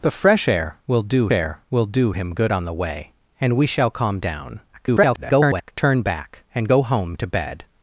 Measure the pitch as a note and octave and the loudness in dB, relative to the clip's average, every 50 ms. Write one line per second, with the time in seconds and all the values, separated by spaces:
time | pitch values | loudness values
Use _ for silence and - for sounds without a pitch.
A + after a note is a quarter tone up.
0 | - D#3 - - - F#3+ A3 G3+ - C#3 G#2 E2+ D#2+ D#2 - _ _ - B2+ A#2 | -2 -2 -4 2 4 4 4 4 2 0 0 0 -2 -4 -8 _ _ -2 0 0
1 | G#2 G#2 B2+ C3 A#2 F#2+ - F#2 D#2+ D#2 D2 - _ _ B2+ A#2+ A2+ G#2 G2+ C3 | 0 0 0 0 2 2 2 0 0 -4 -6 -12 _ _ -2 -2 -2 0 0 0
2 | B2+ A2 F#2 F#2 F#2 F2 E2+ E2+ A2+ G#2+ G#2 F#2 F2 E2+ E2 E2 F2+ E2 D2+ D2+ | 2 2 0 -2 -4 -4 -2 -2 0 0 0 -2 -2 -6 -4 -4 -4 -6 -6 -10
3 | - - _ _ _ _ _ _ C3+ B2 A#2+ B2+ D3 - - - C3 A2+ _ - | -12 -16 _ _ _ _ _ _ -2 0 2 2 0 0 2 0 0 0 _ -2
4 | B2 G#2+ G2+ F#2+ F2+ F2+ D#2 D2+ C#2 B1+ - G#2+ _ _ _ - _ - A#2+ C#3+ | -2 -2 -2 -2 -4 -6 -6 -6 -12 -14 -16 -16 _ _ _ -8 _ 0 4 4
5 | G3 C3+ A#2+ - - - C#3 C#3 D3+ C#3+ A#2 F2+ - - _ - - C#3+ C3 B2+ | 4 4 2 -2 -2 0 2 4 4 4 2 0 -4 -8 _ 0 2 2 2 2
6 | G#2 G2+ F2 D#2 C#2+ - - - _ _ _ B2 A2+ G#2+ B2+ C#3 C3 A2+ C3 A2 | 0 0 -2 -4 -8 -12 -20 -20 _ _ _ -4 0 2 2 2 4 2 0 -2
7 | F2+ E2+ E2 - - F2 - F#2+ D2+ - - - - _ _ _ | -2 -4 -4 -6 -6 -4 -2 -4 -4 -4 -10 -14 -18 _ _ _